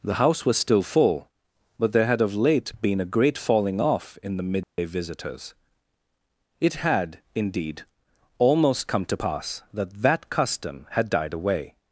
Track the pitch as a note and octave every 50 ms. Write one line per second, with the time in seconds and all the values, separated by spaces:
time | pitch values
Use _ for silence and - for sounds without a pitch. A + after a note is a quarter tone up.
0 | - G2+ F#2+ - B2 D3+ D#3+ - - B2+ A2+ - - - A#2 G2+ F#2 - - D#3+
1 | C#3+ G2+ E2 C#2+ - _ _ _ _ _ _ _ _ _ _ - A#2 A2 G#2+ A#2
2 | A2 A#2 B2 A2+ A2+ G2+ G2+ G#2 A2+ D3 D#3+ B2+ - - - - - G2+ G2 F#2+
3 | F#2 F2+ - A2+ B2 D3 C#3+ - - - A#2 A2 G2+ G2 F#2+ G2 B2 D#3 C3 G2
4 | - - - - - G2+ G2 F#2 F#2 F#2 F#2+ F#2+ F2+ _ _ - F2 E2 E2+ F2+
5 | E2+ D#2+ D#2+ - - D2+ B1+ - - - _ _ _ _ _ _ _ _ _ _
6 | _ _ _ _ _ _ _ _ _ _ _ _ D#3+ E3+ - - - E3+ C#3 G2+
7 | F2+ D#2+ E2 - _ _ _ A#2 G#2+ G2 F#2 G2 D#2+ D#2 D2+ - - _ _ _
8 | _ _ _ _ _ _ _ _ A#2+ B2+ D3 E3 D#3+ C#3 B2+ - - - - G2+
9 | F2+ - G#2 - - F#2 D2+ D2 - - - - _ _ - G#2 G2 F#2 G2+ G2+
10 | A2 C3 D#3+ E3 - _ - - C#3 - - - - E2 C#2 C2+ D2 - - A#2
11 | A2+ G#2 - E2+ D#2 D#2 D#2+ E2 F2 G2 G2 D#2+ C#2 - _ _ _ _